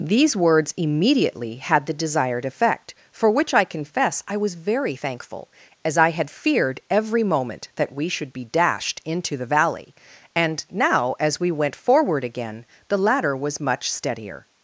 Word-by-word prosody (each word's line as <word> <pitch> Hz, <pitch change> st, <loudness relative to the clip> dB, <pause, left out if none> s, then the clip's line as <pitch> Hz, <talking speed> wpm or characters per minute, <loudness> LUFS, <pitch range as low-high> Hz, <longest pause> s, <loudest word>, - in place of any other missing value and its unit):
These 275 Hz, +6 st, +4 dB
words 160 Hz, -5 st, +4 dB
immediately 150 Hz, -, +1 dB
had 145 Hz, +2 st, +2 dB
the 160 Hz, -, -3 dB
desired 150 Hz, -6 st, -1 dB
effect, 230 Hz, -, -1 dB, 0.2 s
for 220 Hz, -, +2 dB
which 290 Hz, +9 st, +1 dB
I 205 Hz, -, +7 dB
confess 150 Hz, -4 st, -2 dB
I 200 Hz, -, -5 dB
was 210 Hz, -3 st, -2 dB
very 205 Hz, -, -2 dB
thankful, 130 Hz, -2 st, -9 dB, 0.3 s
as 160 Hz, +1 st, -1 dB
I 165 Hz, +1 st, +7 dB
had 160 Hz, -3 st, -3 dB
feared 140 Hz, -, 0 dB
every 220 Hz, +3 st, +2 dB
moment 140 Hz, -, -2 dB
that -, -, -2 dB
we 145 Hz, +5 st, -4 dB
should 150 Hz, -6 st, -4 dB
be 125 Hz, -1 st, -10 dB
dashed 170 Hz, +10 st, 0 dB
into 160 Hz, -2 st, -4 dB
the 125 Hz, -2 st, -7 dB
valley, 150 Hz, +4 st, +1 dB, 0.4 s
and 165 Hz, -2 st, +1 dB
now 125 Hz, +1 st, +2 dB
as 150 Hz, +2 st, 0 dB
we 175 Hz, 0 st, +1 dB
went 150 Hz, -3 st, -1 dB
forward 250 Hz, -, +3 dB
again 115 Hz, -1 st, -8 dB, 0.2 s
the 200 Hz, -, +1 dB
ladder 195 Hz, -8 st, +2 dB
was 145 Hz, +2 st, -4 dB
much 130 Hz, -3 st, -1 dB
steadier. 110 Hz, -4 st, -6 dB
155 Hz, 170 wpm, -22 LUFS, 130-195 Hz, 0.4 s, I